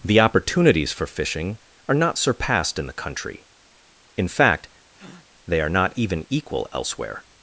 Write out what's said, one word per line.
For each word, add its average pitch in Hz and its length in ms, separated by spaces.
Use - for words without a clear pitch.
The 107 160
opportunities 110 720
for - 160
fishing 85 500
are 135 80
not 160 240
surpassed - 600
in 71 80
the 64 60
country; - 520
in 95 100
fact, 107 420
they 82 140
are 76 80
not 92 280
even 92 340
equal 131 420
elsewhere. 57 520